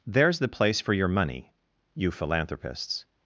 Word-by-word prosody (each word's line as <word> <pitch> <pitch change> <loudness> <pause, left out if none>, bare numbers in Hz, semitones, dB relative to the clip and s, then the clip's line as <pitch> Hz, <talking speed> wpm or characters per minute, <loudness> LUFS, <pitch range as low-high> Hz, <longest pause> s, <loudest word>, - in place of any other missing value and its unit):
There's 165 +6 +5
the 130 - +1
place 105 -2 +2
for 105 - +1
your 95 -1 +2
money, 90 -9 -2 0.4
you 95 - -1
philanthropists. 85 -2 -4
100 Hz, 150 wpm, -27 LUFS, 85-115 Hz, 0.4 s, There's